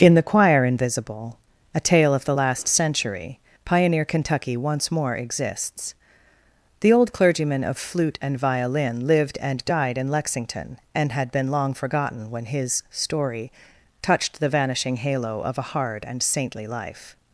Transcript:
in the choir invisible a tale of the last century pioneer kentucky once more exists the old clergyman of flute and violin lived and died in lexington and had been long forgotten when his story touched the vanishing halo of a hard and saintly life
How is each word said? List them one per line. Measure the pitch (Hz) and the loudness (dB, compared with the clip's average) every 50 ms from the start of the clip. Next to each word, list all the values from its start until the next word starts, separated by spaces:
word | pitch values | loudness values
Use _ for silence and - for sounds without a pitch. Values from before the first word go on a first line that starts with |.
in | 180 175 170 | 10 10 8
the | 165 160 | 8 4
choir | - - 214 202 180 151 139 127 | 4 4 6 6 6 6 6 4
invisible | 127 127 120 127 123 - 127 110 - 107 107 113 117 117 _ _ _ _ _ _ _ - | 2 2 0 0 -2 -2 -4 -6 -8 -10 -10 -10 -12 -12 _ _ _ _ _ _ _ -6
a | 160 | -4
tale | - - 180 165 156 143 139 | 0 4 4 6 6 6 4
of | 131 - | 2 0
the | - | 0
last | 139 139 135 131 127 - - - | 0 2 2 0 0 -2 -2 -2
century | - - 165 156 147 - - 117 98 90 85 82 131 _ _ _ _ _ _ | 0 2 2 2 0 -2 -4 -4 -6 -8 -10 -12 -14 _ _ _ _ _ _
pioneer | - 180 175 180 175 165 156 151 | 0 2 4 4 4 2 2 0
kentucky | - - 160 143 - 160 139 - 131 123 | 0 0 -2 0 0 -2 -2 -2 -4 -4
once | 120 131 151 151 143 - - | -4 -2 -2 -2 -2 -2 -2
more | 170 160 147 127 117 | -2 -2 0 -2 -2
exists | - 123 117 - - 139 101 - - - - _ - - - - _ _ _ _ _ _ _ _ _ _ _ _ _ _ _ _ _ | -4 -6 -6 -6 -4 -4 -4 -4 -6 -8 -10 _ -10 -12 -12 -12 _ _ _ _ _ _ _ _ _ _ _ _ _ _ _ _ _
the | - 214 233 | 4 6 6
old | 240 247 233 | 6 4 2
clergyman | - - 190 175 160 - 156 147 139 135 131 | 4 4 4 4 4 4 0 0 0 0 0
of | 85 135 | -2 -4
flute | - - - - 175 165 156 - - | -4 -8 -6 -2 0 0 0 -2 -4
and | - 139 139 | -4 -4 -2
violin | 120 139 135 127 123 123 123 131 151 143 123 117 120 123 | 0 0 0 0 0 -2 -2 -2 -2 -2 -2 -2 -2 2
lived | 143 160 156 151 139 - - | 2 4 4 2 0 -4 -6
and | - 139 135 123 - | -4 -4 -4 -2 -2
died | - 175 160 139 127 123 | -2 0 0 0 -2 -2
in | 131 131 135 | -2 -2 -2
lexington | 147 151 143 - - 131 117 - - 92 - - 135 - _ _ _ | -2 -2 -2 -2 -6 -6 -6 -6 -8 -10 -10 -10 -14 -18 _ _ _
and | 156 151 139 | -2 -2 0
had | 117 147 131 123 | 0 -4 -4 -2
been | - 139 131 131 | -2 -2 -2 0
long | 143 147 139 135 135 | 0 0 0 -2 -2
forgotten | - - 127 147 147 143 - - 120 107 110 | -4 -6 -2 -2 -2 -2 -4 -6 -8 -10 -8
when | 120 117 117 | -8 -8 -6
his | 107 139 143 131 123 - - _ _ | -4 -4 -4 -2 -2 -4 -6 _ _
story | - - - - 160 156 143 131 117 113 110 - _ - - - _ _ _ _ _ _ | -8 -8 -6 -4 -2 -2 -2 -2 -4 -6 -10 -12 _ -20 -20 -20 _ _ _ _ _ _
touched | - - 180 - - - - - | 2 2 2 2 2 -6 -4 -2
the | 151 | -2
vanishing | 143 139 147 135 131 127 - - 131 127 | 2 2 2 2 2 -2 -4 -2 -4 -4
halo | 117 117 143 135 131 120 113 110 107 | -2 -2 -2 -2 -2 -2 -4 -4 -4
of | - 131 127 | -4 -4 -4
a | - 127 - - | -6 -8 -4 -4
hard | 156 131 117 110 107 - | -4 -4 -2 -6 -8 -10
and | 120 123 123 | -10 -6 -4
saintly | - - - 151 131 120 - 113 107 | -4 -2 -2 -2 -4 -4 -6 -10 -10
life | 107 120 117 101 85 - - - - - _ _ _ | -8 -8 -8 -8 -10 -12 -14 -20 -20 -20 _ _ _